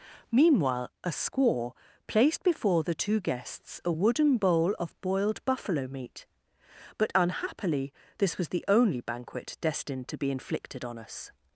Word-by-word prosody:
Meanwhile 180 - +4
a 180 - -1
squaw 155 - +1 0.3
placed 260 +9 +3
before 205 - +3
the 170 +1 -2
two 210 +6 +1
guests 125 -10 -6
a 175 - +2
wooden 240 - +4
bowl 180 -2 +3
of 175 - -6
boiled 195 +3 -1
buffalo 190 - -1
meat, 130 -2 -10 0.7
but 215 - +1
unhappily 175 - 0 0.3
this 195 -5 +1
was 180 -4 -2
the 175 - -3
only 200 - +5
banquet 120 +1 -7
destined 140 -5 -3
to - - -5
be 140 -1 -1
inflicted 130 -1 -6
on 120 -1 -7
us. 110 - -10
175 Hz, 145 wpm, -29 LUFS, 135-215 Hz, 0.7 s, only